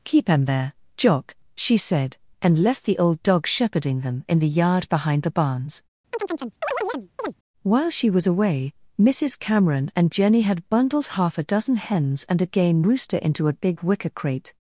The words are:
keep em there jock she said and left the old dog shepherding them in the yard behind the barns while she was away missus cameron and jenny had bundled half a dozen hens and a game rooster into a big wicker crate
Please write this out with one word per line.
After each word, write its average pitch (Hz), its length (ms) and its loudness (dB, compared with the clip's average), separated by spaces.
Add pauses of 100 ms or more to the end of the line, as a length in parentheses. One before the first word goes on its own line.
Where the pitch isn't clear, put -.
keep - 260 2
em 143 160 4
there 135 320 -2 (220)
jock 160 380 2 (200)
she - 240 0
said 135 400 -2 (240)
and 170 200 4
left 240 220 0
the 196 140 0
old 170 240 0
dog 180 240 2
shepherding 143 560 -2
them 127 260 -6
in 165 120 2
the 156 80 2
yard 175 420 0
behind 147 320 0
the 170 80 -2
barns 139 520 -4 (1800)
while 262 260 2
she 240 200 -2
was 180 180 0
away 175 460 -2 (240)
missus 262 400 2
cameron 170 580 0
and 170 160 2
jenny 214 300 2
had 196 260 -2
bundled 262 400 0
half 175 300 -2
a 160 60 -4
dozen 220 340 0
hens 143 500 -2
and 180 140 0
a 180 40 0
game 175 360 2
rooster 220 360 0
into 156 280 0
a 147 80 0
big 175 300 -4
wicker 196 260 -2
crate - 440 -6 (200)